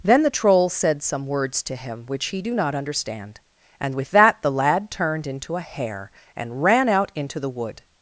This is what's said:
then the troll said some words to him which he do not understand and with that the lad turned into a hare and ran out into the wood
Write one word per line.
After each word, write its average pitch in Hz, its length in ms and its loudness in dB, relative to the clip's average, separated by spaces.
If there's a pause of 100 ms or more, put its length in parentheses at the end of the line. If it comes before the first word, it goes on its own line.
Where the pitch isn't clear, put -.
then 247 200 6
the 294 80 2
troll 185 380 4
said 156 340 0
some 139 240 -4
words 135 360 -2
to 131 120 -8
him 120 320 -10
which 135 200 -4
he 190 160 -6
do 233 120 -4
not 156 200 0
understand 113 680 -8 (400)
and 139 140 -4
with 135 180 -4
that 208 300 6
the 143 100 0
lad 151 400 0
turned 156 360 -4
into 139 300 -8
a 180 60 -6
hare 107 500 -8 (240)
and 117 260 -6
ran 240 260 4
out 196 280 2
into 143 240 -6
the 135 100 -4
wood 120 320 -8 (200)